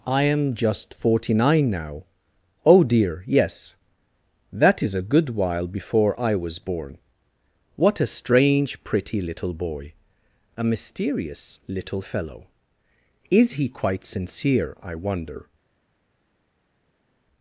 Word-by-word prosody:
I 135 +2 +1
am 145 -3 +1
just 110 -2 -2
forty 115 0 0
nine 135 +5 +4
now. 80 -7 -7 0.6
Oh 180 +1 +9
dear, 105 - +1
yes; - - 0 0.7
that - - +4
is 100 - -1
a 95 - -2
good 145 - +2
while 90 -6 -2
before 105 +4 0
I 115 -3 0
was 85 -4 -3
born. 85 -7 -8 0.8
What - - +2
a - - +2
strange, 140 +2 +2
pretty 105 0 -3
little 90 +1 -6
boy! 80 -3 -8 0.6
a 115 - -5
mysterious 115 -2 -2
little 95 +1 -6
fellow. - - -8 0.8
Is 235 +6 +6
he 140 -4 -2
quite 95 -6 -4
sincere, 120 - +1
I 85 -5 -10
wonder? 85 -1 -7
105 Hz, 115 wpm, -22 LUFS, 90-125 Hz, 0.8 s, Oh